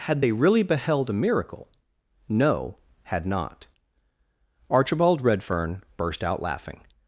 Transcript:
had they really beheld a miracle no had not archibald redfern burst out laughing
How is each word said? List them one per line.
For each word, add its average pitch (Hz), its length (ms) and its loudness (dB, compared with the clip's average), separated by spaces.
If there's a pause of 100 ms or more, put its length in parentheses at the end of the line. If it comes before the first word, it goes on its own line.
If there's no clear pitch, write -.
had 151 180 0
they 123 100 2
really 180 320 4
beheld 147 460 0
a - 40 -2
miracle 147 560 -2 (600)
no 107 480 0 (260)
had 85 240 -4
not 92 400 -6 (1040)
archibald 156 500 2
redfern 92 640 0 (140)
burst 85 260 -4
out 87 180 -2
laughing - 400 -8 (280)